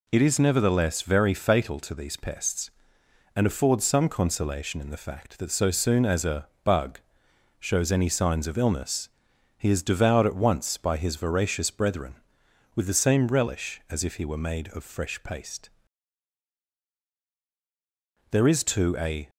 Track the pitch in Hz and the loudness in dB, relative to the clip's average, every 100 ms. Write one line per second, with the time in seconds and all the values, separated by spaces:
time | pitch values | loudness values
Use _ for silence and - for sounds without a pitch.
0 | _ 113 147 139 143 127 104 92 82 - | _ 2 4 4 4 4 4 4 2 -2
1 | - 98 104 92 - 110 - 73 - 73 | 2 4 4 2 2 2 2 -10 -10 -12
2 | 73 - - - - - - _ _ _ | -10 -10 -10 -6 -8 -8 -12 _ _ _
3 | _ _ _ - 104 - 139 123 - 139 | _ _ _ 0 0 2 2 2 2 2
4 | 160 - 87 - 76 71 - 80 71 76 | 0 0 -2 -2 -4 -6 -8 -8 -10 -10
5 | - 69 - - 92 - 95 90 - 120 | -12 -14 -18 -12 -8 0 0 2 2 2
6 | 117 87 82 73 - _ - 90 65 - | 2 2 0 -4 -8 _ 0 2 0 -12
7 | _ _ _ _ _ _ - 95 85 92 | _ _ _ _ _ _ -2 0 2 2
8 | 87 - 90 82 76 80 120 73 67 - | 2 2 0 0 -2 0 0 0 -4 -8
9 | - _ _ _ _ _ 104 98 95 92 | -10 _ _ _ _ _ 0 0 0 2
10 | 113 117 107 87 117 82 - - 85 80 | 4 4 2 2 0 0 -4 -4 -4 -2
11 | 87 76 85 87 101 - 80 - 104 90 | -4 -4 -2 0 -2 -4 -6 -2 -2 -2
12 | 65 - _ _ _ _ _ - 95 95 | -12 -16 _ _ _ _ _ -6 -2 0
13 | 135 135 120 135 120 - - - _ 76 | 2 4 4 2 0 -4 -12 -14 _ -6
14 | 87 - 78 78 82 82 78 80 - - | -6 -4 -6 -4 -4 -4 -6 -12 -12 -10
15 | 80 - - 73 - - - _ _ _ | -8 -8 -10 -12 -12 -16 -18 _ _ _
16 | _ _ _ _ _ _ _ _ _ _ | _ _ _ _ _ _ _ _ _ _
17 | _ _ _ _ _ _ _ _ _ _ | _ _ _ _ _ _ _ _ _ _
18 | _ _ _ 104 127 160 - 104 87 85 | _ _ _ 4 4 4 0 0 0 0
19 | 82 78 73 | -4 -4 -8